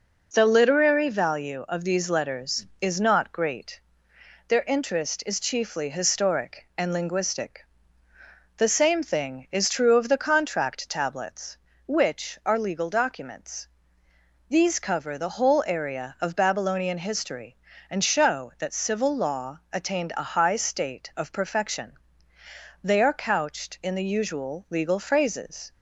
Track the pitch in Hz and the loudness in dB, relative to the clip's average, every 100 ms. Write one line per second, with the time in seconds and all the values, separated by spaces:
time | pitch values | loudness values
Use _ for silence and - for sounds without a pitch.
0 | _ _ _ 226 220 226 233 285 302 294 | _ _ _ 4 6 8 6 6 6 4
1 | 302 208 170 151 143 135 - 170 175 180 | 2 2 2 0 -4 -8 -6 -6 0 0
2 | 175 165 143 131 131 - - - 190 175 | 2 0 0 -4 -4 -6 -6 -4 -2 2
3 | 220 196 - - 160 120 - - _ _ | 4 4 2 -2 -2 -4 -12 -20 _ _
4 | _ _ - - _ 233 - 277 277 175 | _ _ -20 -20 _ 0 2 -2 0 -2
5 | 151 - - 202 - 247 220 165 147 151 | -2 -6 -6 -4 -2 -2 -2 -4 -4 0
6 | 180 - 196 156 120 - _ - 180 175 | 0 2 2 0 -4 -14 _ -6 -2 -2
7 | 175 180 185 - 117 - - _ _ _ | -2 -2 -4 -6 -8 -12 -20 _ _ _
8 | _ - - - _ - 226 - 302 339 | _ -20 -20 -20 _ 0 0 4 2 2
9 | - 156 135 131 - 196 196 - 240 233 | 0 -2 -4 -10 -6 -2 -2 2 6 4
10 | 233 269 - 311 302 175 131 - - 165 | 4 0 2 2 2 -2 -2 -4 -8 -2
11 | 135 135 117 - - - _ _ - 311 | -2 -2 -10 -10 -16 -18 _ _ -2 2
12 | 196 - - - - 226 208 160 170 214 | 2 0 -12 -6 -2 0 0 -4 -2 0
13 | 254 - 135 107 - - - _ _ _ | -2 -4 -14 -14 -14 -16 -16 _ _ _
14 | _ _ _ _ _ 311 339 - - 170 | _ _ _ _ _ 2 2 0 -2 -4
15 | 151 143 170 190 254 294 - 170 147 131 | -4 -6 -6 2 4 4 2 -2 -4 -6
16 | 127 - 175 170 190 196 190 190 180 175 | -8 -4 -4 2 2 4 0 0 -2 -4
17 | 185 214 - 127 117 _ _ - - 190 | -4 -6 -6 -10 -12 _ _ -20 -6 -2
18 | - - 294 139 123 _ 147 - - 214 | 0 4 4 2 -6 _ -8 -4 -4 0
19 | 269 285 160 135 127 151 _ 185 - 190 | 0 0 0 -2 -6 -12 _ -8 -4 -4
20 | 170 - 151 175 170 220 - - 143 127 | -4 -6 -2 2 2 2 -2 -4 -6 -6
21 | - - 151 - 190 214 208 - 113 - | -14 -10 -8 -4 -2 -2 -2 -6 -10 -16
22 | _ _ _ _ - - - - 185 202 | _ _ _ _ -20 -20 -20 -10 2 4
23 | 254 294 - 190 151 - - - 185 185 | 4 2 0 0 0 -8 -14 -8 -6 -4
24 | 190 208 208 151 131 160 - 170 160 190 | -2 -2 -2 -4 -6 -8 -4 -4 0 -2
25 | - 285 269 143 - - - _ | 2 2 2 -2 -12 -16 -18 _